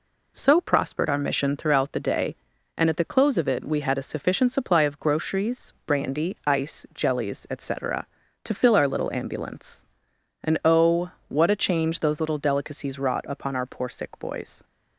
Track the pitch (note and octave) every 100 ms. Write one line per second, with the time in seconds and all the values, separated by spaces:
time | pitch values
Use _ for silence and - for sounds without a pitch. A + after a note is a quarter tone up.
0 | _ _ _ - - E4 - D#3+ - -
1 | D#3 C#3+ C#3+ C#3 C#3 C#3+ D#3 C#3 C#3 D#3+
2 | C#3+ - F#2 - _ _ _ - E3 D#3+
3 | E3 - C#4+ G#3+ C#3+ B2+ C#3+ D3+ C#3 C3+
4 | - D3 - F#3 B3 - - E3+ D3 C#3+
5 | D#3 D3+ - F#3+ G#3 B3 - _ - C#3+
6 | - C#3 E3+ - - C#3 C3+ - - -
7 | C#3+ B2+ G#2 B2 - C3 - - - C2
8 | - _ _ _ - G3 A#3+ G3+ C#3 C3+
9 | C3 B2+ - - - - - - _ _
10 | _ _ _ _ - D#3+ D#3+ E3 E3 E3+
11 | F3 _ _ C#3+ F3 G#3 - E3+ D#3+ E3
12 | D3+ D3+ D#3 D3+ D3 C#3 - D3 C#3 C3+
13 | C3+ B2 - C#3 C#3 C3 B2+ - B2+ -
14 | - - - - - - _ _ _